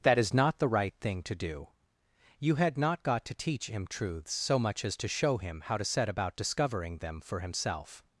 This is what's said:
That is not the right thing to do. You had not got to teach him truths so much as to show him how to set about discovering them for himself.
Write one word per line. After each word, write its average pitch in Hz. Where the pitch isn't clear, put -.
That 123
is 117
not 135
the 151
right 101
thing 95
to -
do. 78
You 151
had 151
not 156
got 120
to 117
teach -
him 101
truths 85
so -
much 110
as 101
to 117
show 139
him 85
how 110
to 104
set 113
about 95
discovering 101
them 80
for -
himself. 87